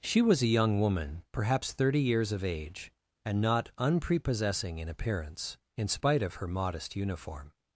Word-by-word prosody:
She 225 - +4
was 205 - +6
a 120 - +4
young 110 -2 +4
woman, 85 -6 0
perhaps 130 +2 0
thirty 135 +2 +3
years 115 -5 +2
of 100 -2 -3
age, 85 -1 -6 0.3
and 100 -1 -1
not 115 +2 +2
unprepossessing 120 - 0
in 80 0 -7
appearance, 85 -1 -5 0.2
in 110 - -2
spite 140 +9 +2
of 90 - -4
her 95 - -7
modest 90 -2 -4
uniform. 80 -7 -6
105 Hz, 165 wpm, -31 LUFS, 90-120 Hz, 0.3 s, was